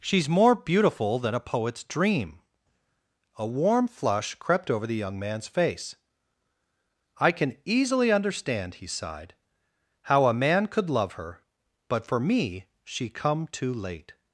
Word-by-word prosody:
She's 185 -7 +2
more 215 +10 +7
beautiful 160 - +1
than 120 -1 -2
a - - 0
poet's 120 -1 -4
dream." 125 - -1 1.0
A 110 - -5
warm 195 - +2
flush 105 - -2
crept 180 +2 0
over 110 0 -1
the 115 0 -3
young 100 -3 -5
man's 105 +2 -6
face. 170 - -2 1.2
"I - - +5
can 150 -8 -3
easily 250 - +3
understand," 190 - -1
he - - -16
sighed, 80 +2 -8 0.7
"how 140 -1 +4
a 120 - +5
man 155 - +3
could 205 -3 -2
love 110 - 0
her, - - -13 0.5
but - - -1
for 125 - 0
me 120 - -1 0.2
she 125 -4 -6
come 150 +6 -2
too 130 -4 -5
late." 90 -8 -10
135 Hz, 145 wpm, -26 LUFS, -, 1.2 s, more